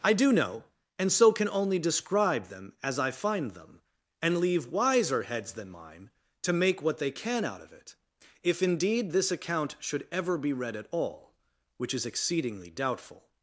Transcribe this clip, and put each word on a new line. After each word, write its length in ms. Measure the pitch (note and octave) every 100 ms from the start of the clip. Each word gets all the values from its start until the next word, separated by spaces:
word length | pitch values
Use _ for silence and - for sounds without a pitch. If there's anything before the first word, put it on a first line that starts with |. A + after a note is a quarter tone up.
I 100 | F#3+
do 180 | G#3+ C#4
know, 320 | G#3 G2+ F#2 - _ _ -
and 140 | F#3+
so 200 | - A3+
can 180 | G#3+ G#3
only 300 | G3 G3 F#3
describe 680 | D#3+ - - G3+ G3+ C3 F#2
them 260 | F#2+ G2 _
as 160 | C3+ C3
I 120 | C3+
find 400 | B2+ G#3 G#3 B2+
them, 300 | F2 D#2+ - _ _ _ _
and 160 | E3 F3
leave 300 | F3+ F3 B2
wiser 560 | E3+ B3+ C4 E3 B2+
heads 300 | G#2 A#2+ G2+
than 160 | A2 F#2+
mine 400 | F2 D#2+ E2 G2+ _ _ _
to 100 | -
make 280 | F3 F#3 F#3
what 160 | D3+ D3+
they 140 | C#3
can 340 | - A3+ A#3+
out 160 | D#3 F#2
of 100 | D#2+
it, 240 | D#2+ - - _ _ - _
if 200 | F3 E3
indeed 480 | F#3 E3+ F#3+ A#3 G3
this 200 | E3+ F#3+
account 440 | F3 - E3+ D3 -
should 280 | - C#3+ -
ever 260 | F3+ F3 E3+
be 160 | C#3+
read 220 | C3 B2
at 120 | G#2+ G#2
all, 420 | E3+ A#2+ D#2 - _ _ _ _ _
which 160 | B2
is 120 | B2+
exceedingly 640 | A#2 - - E3+ B2+ G2+ F2
doubtful. 600 | - C3+ A#2 - - _ _